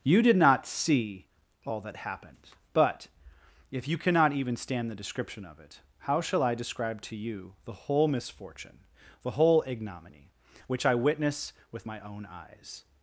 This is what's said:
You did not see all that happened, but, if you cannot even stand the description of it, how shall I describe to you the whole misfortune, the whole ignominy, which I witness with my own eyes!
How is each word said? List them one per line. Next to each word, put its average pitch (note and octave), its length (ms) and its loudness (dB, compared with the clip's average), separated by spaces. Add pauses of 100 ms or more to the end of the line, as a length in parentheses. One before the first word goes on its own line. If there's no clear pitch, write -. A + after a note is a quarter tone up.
You F#3 200 6
did A#3 120 6
not D3 300 6
see G#2+ 600 -2 (380)
all A2+ 160 -6
that G2+ 160 -12
happened, F#2+ 520 -12 (240)
but, D3 340 2 (640)
if C3 160 -6
you E3 120 -2
cannot E3 340 4
even B2+ 220 -2
stand A#2 340 -6
the A2 60 -8
description - 500 -10
of D#2 140 -18
it, D2+ 220 -20 (180)
how D3 220 -2
shall E3+ 200 -2
I A#2+ 140 2
describe A2+ 480 -6
to - 120 -12
you G#2 380 -8 (120)
the A2 80 -10
whole C#3+ 340 2
misfortune, - 720 -8 (440)
the B2 80 -4
whole D#3+ 360 6
ignominy, F2 640 -10 (340)
which B2+ 220 0
I B2+ 80 6
witness D3 580 0 (180)
with - 160 -12
my A2 140 -10
own G#2 320 -12
eyes! - 540 -18 (180)